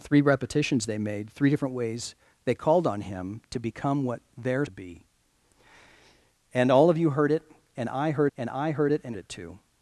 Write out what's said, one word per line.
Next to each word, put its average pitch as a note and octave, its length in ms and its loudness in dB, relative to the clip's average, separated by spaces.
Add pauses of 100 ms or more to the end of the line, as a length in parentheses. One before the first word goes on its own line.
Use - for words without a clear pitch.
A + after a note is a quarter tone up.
Three D3 200 6
repetitions C#3 640 2
they G#2+ 100 -4
made. G#2 320 -6
Three C#3+ 220 2
different C#3 240 -2
ways A#2 400 -6 (300)
they B2 100 0
called E3 320 2
on G#2 140 -4
him G2 400 -10 (100)
to B2+ 80 -8
become C#3 440 -4
what A#2+ 180 -6 (160)
their C3 280 -4
to C#3+ 80 -6
be. F2+ 320 -16 (1500)
And B2+ 160 4
all C#3+ 200 8
of D#3+ 80 2
you E3 120 2
heard D3 220 0
it, D#3+ 100 0 (340)
and A#2 140 -6
I D3 220 -4
heard C#3+ 240 0
and A#2 140 -6
I D3+ 220 -4
heard D3 200 0
it, D3+ 120 0
and A#2+ 120 -10
It F2 120 -14
too." F2+ 320 -14 (220)